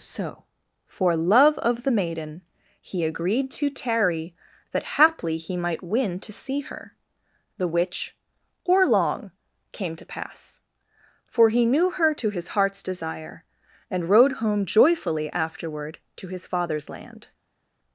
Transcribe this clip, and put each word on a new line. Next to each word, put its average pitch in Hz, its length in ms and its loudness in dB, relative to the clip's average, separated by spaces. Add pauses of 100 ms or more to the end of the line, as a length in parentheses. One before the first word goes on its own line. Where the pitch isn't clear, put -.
So, - 440 -4 (420)
for 180 280 2
love 226 440 4
of 240 240 -2
the 269 80 0
maiden, 165 540 -2 (360)
he - 240 -4
agreed 185 480 0
to - 180 0
tarry, 196 640 -2 (380)
that - 240 -4
haply 285 420 2
he 180 200 -6
might 175 260 -2
win 196 380 -2
to - 100 -10
see 277 300 0
her, - 340 -12 (600)
the 185 100 0
which, 170 480 -2 (480)
or 370 220 4
long, 185 460 0 (420)
came 165 240 -6
to 170 80 -14
pass; - 560 -10 (640)
for 226 240 4
he 233 160 4
knew 311 260 2
her 311 240 0
to 240 160 -2
his 185 200 -6
heart's 196 340 0
desire, 160 600 -6 (460)
and 170 200 -2
rode 247 340 6
home 208 220 0
joyfully 196 680 2
afterward 160 680 -6 (180)
to 185 120 -10
his 180 180 -6
father's 165 440 -2
land. - 380 -14 (680)